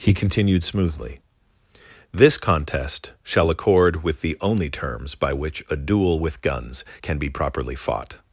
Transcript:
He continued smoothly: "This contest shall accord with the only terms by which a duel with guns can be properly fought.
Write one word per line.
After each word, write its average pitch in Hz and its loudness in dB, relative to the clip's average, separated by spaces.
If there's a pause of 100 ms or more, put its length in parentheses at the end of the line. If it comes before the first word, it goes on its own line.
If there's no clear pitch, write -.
He 98 6
continued 98 2
smoothly: 76 -4 (920)
"This 143 6
contest 71 -2 (100)
shall 82 2
accord 90 4
with 80 -4
the 82 -2
only 98 0
terms 67 -8
by 69 -2
which 71 -6
a 78 -2
duel 87 2
with 80 -4
guns 62 -4 (180)
can 76 -4
be 73 -4
properly 69 -4
fought. - -6 (140)